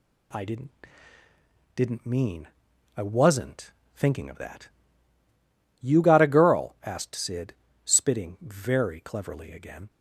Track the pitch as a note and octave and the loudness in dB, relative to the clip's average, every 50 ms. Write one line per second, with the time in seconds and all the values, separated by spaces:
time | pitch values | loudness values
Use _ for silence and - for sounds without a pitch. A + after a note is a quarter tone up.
0 | _ _ _ _ _ _ - G#2+ G2 G2 A2+ A2+ C3 C3+ _ _ - - _ - | _ _ _ _ _ _ -10 -8 -6 -6 -8 -10 -10 -18 _ _ -20 -20 _ -20
1 | - - _ _ _ _ _ _ _ _ _ _ _ _ _ - B2+ A2+ A#2 - | -20 -20 _ _ _ _ _ _ _ _ _ _ _ _ _ -2 -2 -2 -2 -8
2 | _ A#2+ A#2+ C3 C3 G#2+ E2+ E2 F2 - _ _ _ _ _ _ _ _ _ - | _ -4 -2 -2 -2 -2 -4 -8 -14 -18 _ _ _ _ _ _ _ _ _ -8
3 | G2+ G2+ G#2+ A#2+ C#3 F3 D3+ B2+ D#2+ - - - - - _ _ _ _ _ - | -8 -4 2 4 4 4 4 2 -6 -10 -16 -20 -20 -20 _ _ _ _ _ -2
4 | - C#3+ C3 - D2 C#2 B1+ - A#1 A#1 - - - - _ _ _ _ _ _ | 0 0 0 -2 -8 -12 -12 -14 -14 -14 -14 -18 -20 -20 _ _ _ _ _ _
5 | _ _ _ _ _ _ _ _ _ _ _ _ _ _ _ _ - B2 D3 E3 | _ _ _ _ _ _ _ _ _ _ _ _ _ _ _ _ -2 2 2 4
6 | D#3+ E3+ D#3+ D#3 D#3 D3 C3+ D3+ E3 F3 C3 D#2 C2 - _ _ - A2 F#2+ - | 6 6 6 6 6 6 6 6 6 6 4 2 -2 -8 _ _ -14 -12 -10 -12
7 | - _ - - - - F2+ F2 E2+ - _ _ _ _ _ _ _ - - - | -12 _ -12 -10 -10 -8 -8 -10 -10 -12 _ _ _ _ _ _ _ 4 4 6
8 | - C#3+ B2 A2+ F2+ E2 F2+ _ - A#2+ G2 G2 G2 A#2 C3 C3 B2 F#2 D#2+ D#2+ | 6 4 -2 -2 -4 -10 -14 _ -18 -16 -16 -10 -4 0 0 0 0 -2 -6 -10
9 | _ - - G#2+ F#2 - D#2 D2+ E2 D#2 E2 E2+ F2+ F#2+ - - F#2+ - _ _ | _ -10 -10 -10 -10 -10 -12 -12 -14 -16 -18 -18 -18 -18 -16 -18 -18 -20 _ _